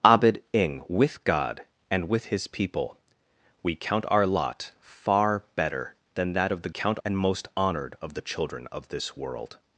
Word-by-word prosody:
Abid 115 -2 +9
ing 75 -8 +2
with - - +2
God, - - +1 0.3
and 90 -3 +1
with 115 +1 +1
his 100 -2 -2
people, 95 -3 -3 0.7
we 85 -3 0
count 105 +6 -1
our 105 -1 +6
lot 95 +1 -1
far 105 +1 +2
better 80 -3 -1 0.2
than 90 -1 -1
that 95 +1 +2
of 90 -4 -2
the 90 - -5
count 105 +6 -1
and 100 -1 0
most 95 0 +1
honored 95 0 0
of - - -9
the - - -5
children 60 - -5
of - - -9
this - - -5
world. - - -8
95 Hz, 170 wpm, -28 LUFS, 90-105 Hz, 0.7 s, Abid